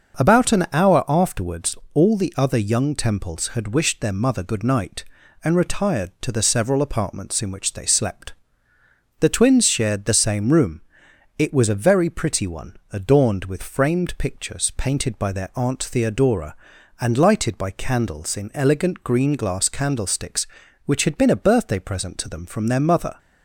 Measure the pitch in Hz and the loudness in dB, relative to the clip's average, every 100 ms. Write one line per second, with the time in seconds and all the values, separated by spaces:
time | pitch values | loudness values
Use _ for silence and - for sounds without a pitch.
0 | _ - 135 233 247 202 170 143 196 156 | _ 0 6 6 6 2 2 2 4 4
1 | - 165 185 - 87 85 - - - 143 | 4 0 0 -2 -6 -6 -6 -8 -4 2
2 | 190 214 190 - 135 123 101 117 143 143 | 4 2 -2 0 0 0 0 0 0 0
3 | 117 101 92 82 - 120 104 123 160 - | -2 -2 -6 -8 -6 -6 -2 -2 -2 -4
4 | 110 95 127 113 87 110 113 131 90 - | -4 -2 -2 -2 -6 -4 0 0 -2 -10
5 | - - - _ 151 175 165 - 202 131 | -16 -20 -20 _ 0 2 0 0 0 -2
6 | 90 _ - 113 - 120 113 139 143 120 | -4 _ -6 -2 0 0 0 0 0 -2
7 | 95 98 95 - 101 95 - - - - | -4 -8 -8 -6 -6 -6 -8 -6 -2 0
8 | 101 - - - _ _ _ _ _ _ | -2 -6 -18 -20 _ _ _ _ _ _
9 | _ _ 117 - 254 254 - - 107 104 | _ _ 0 4 6 6 4 0 0 0
10 | 104 110 110 104 107 160 104 76 - _ | 0 0 0 0 2 4 2 -4 -18 _
11 | _ _ _ - 151 143 107 104 139 196 | _ _ _ -2 0 2 2 2 2 2
12 | 170 - 156 - 95 80 85 - _ 101 | 0 -2 -4 -4 -6 -8 -14 -20 _ -8
13 | 95 143 123 98 92 95 - - 139 175 | 4 4 6 0 -6 -10 -8 -2 0 0
14 | 175 - 147 - - 110 - - 127 139 | -2 -2 -4 -4 -14 -6 -4 -2 -2 0
15 | 135 104 101 95 95 - 123 131 - 123 | -2 -2 -4 -4 -6 -2 -2 -2 -4 -2
16 | 113 107 131 101 76 - - - _ _ | -2 2 2 2 -6 -16 -20 -20 _ _
17 | 120 117 180 220 - - 95 - - 123 | -2 4 4 4 0 -4 -8 -4 -2 0
18 | 107 78 80 - 101 - 135 147 180 - | -2 -6 -8 -8 -8 0 2 2 0 -4
19 | - 123 139 143 104 92 - - 139 131 | 0 2 2 0 -2 -2 -4 -2 -2 -2
20 | 95 - 85 - - - _ _ - 143 | -4 -6 -6 -8 -8 -14 _ _ -4 0
21 | - - 262 135 185 233 - 98 - 95 | 0 2 2 4 4 2 0 -6 -4 -8
22 | 90 - - 80 87 113 110 127 151 170 | -8 -10 -12 -12 -10 -4 -2 0 2 0
23 | - - _ _ | -2 -10 _ _